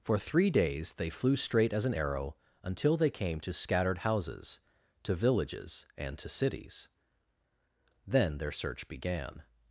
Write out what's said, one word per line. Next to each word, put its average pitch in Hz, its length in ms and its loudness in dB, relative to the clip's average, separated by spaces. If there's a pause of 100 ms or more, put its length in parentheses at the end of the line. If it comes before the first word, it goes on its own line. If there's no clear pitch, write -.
For 110 140 2
three 185 320 2
days 80 440 2
they 82 160 -4
flew 131 260 2
straight 113 380 2
as 104 120 0
an - 80 0
arrow, 71 460 -2 (260)
until 147 340 2
they 120 140 4
came 82 300 -2
to 87 140 -6
scattered 92 460 2
houses, 87 600 -2 (440)
to 98 120 0
villages, 87 720 0 (100)
and 69 220 -6
to - 100 -10
cities. - 600 -4 (1160)
Then 95 320 2
their 73 140 -4
search - 360 -6
began. 78 540 -6 (280)